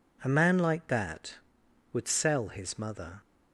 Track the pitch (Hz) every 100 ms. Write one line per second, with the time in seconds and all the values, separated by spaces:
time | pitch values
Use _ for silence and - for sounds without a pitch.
0 | _ _ 127 143 175 185 170 160 - 120
1 | 92 78 - - _ _ _ _ _ 120
2 | - - 156 147 104 - 92 - 110 101
3 | 82 101 _ _ _